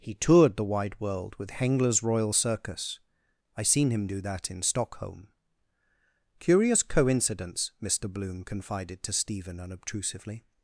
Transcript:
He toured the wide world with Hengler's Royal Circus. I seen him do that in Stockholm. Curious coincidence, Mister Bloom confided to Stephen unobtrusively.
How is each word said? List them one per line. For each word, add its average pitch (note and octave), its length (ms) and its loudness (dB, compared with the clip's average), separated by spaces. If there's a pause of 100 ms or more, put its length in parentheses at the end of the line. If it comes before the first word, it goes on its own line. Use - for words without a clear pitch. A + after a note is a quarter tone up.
He G#2 140 -10
toured D#3 420 8
the A2 80 0
wide G2+ 340 -2
world G2 360 -6
with G2 160 -10
Hengler's B2+ 500 2
Royal A2+ 320 2
Circus. - 680 -2 (580)
I G#2+ 60 -4
seen C#3+ 260 4
him G#2+ 180 0
do G2 140 -6
that F#2+ 280 -6
in F#2 120 -10
Stockholm. G2 720 -6 (1040)
Curious G#3+ 420 4
coincidence, A#2+ 880 0 (100)
Mister G#2+ 260 -2
Bloom F#2 380 -6
confided F#2+ 580 -8
to G#2+ 80 -8
Stephen F#2 480 -6
unobtrusively. G#2 840 -10 (180)